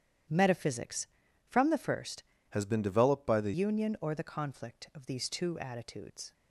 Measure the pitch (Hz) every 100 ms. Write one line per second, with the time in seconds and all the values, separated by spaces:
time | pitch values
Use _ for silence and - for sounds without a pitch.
0 | _ _ _ 156 190 175 156 120 - -
1 | - _ _ _ _ 240 294 302 - 123
2 | 127 - _ _ _ 104 101 110 101 95
3 | 131 139 - 110 104 123 202 214 214 214
4 | 156 156 - - 143 - 117 - - 151
5 | 131 127 - - 175 165 131 120 - 104
6 | - - - _ _